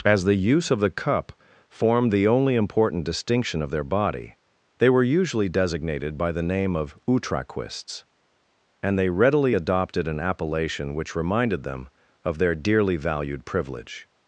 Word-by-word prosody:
As 105 Hz, -2 st, +5 dB
the 100 Hz, +2 st, +4 dB
use 125 Hz, -, +2 dB
of -, -, +3 dB
the 105 Hz, 0 st, +3 dB
cup -, -, -2 dB, 0.4 s
formed 120 Hz, +1 st, +2 dB
the 100 Hz, 0 st, +4 dB
only 130 Hz, +3 st, +4 dB
important 110 Hz, -6 st, +1 dB
distinction 100 Hz, +1 st, -1 dB
of 75 Hz, -, -5 dB
their 75 Hz, +1 st, -3 dB
body, 95 Hz, 0 st, -3 dB, 0.4 s
they 120 Hz, -, +7 dB
were 130 Hz, 0 st, +5 dB
usually 130 Hz, -, +1 dB
designated 80 Hz, -5 st, -2 dB
by 85 Hz, 0 st, -1 dB
the 85 Hz, +1 st, -4 dB
name 95 Hz, +1 st, -1 dB
of 75 Hz, -3 st, -5 dB
Utraquists; 125 Hz, -2 st, -3 dB, 0.8 s
and 100 Hz, 0 st, 0 dB
they 95 Hz, -1 st, +2 dB
readily 135 Hz, +8 st, +4 dB
adopted 90 Hz, -1 st, 0 dB
an 75 Hz, -1 st, -4 dB
appellation 80 Hz, -4 st, -3 dB
which 80 Hz, +1 st, -6 dB
reminded 105 Hz, +9 st, 0 dB
them 65 Hz, -1 st, -9 dB, 0.3 s
of 85 Hz, -3 st, -3 dB
their 85 Hz, -1 st, +2 dB
dearly 100 Hz, +3 st, +2 dB
valued 75 Hz, -4 st, -4 dB
privilege. 65 Hz, -2 st, -6 dB
95 Hz, 155 wpm, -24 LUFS, 80-110 Hz, 0.8 s, they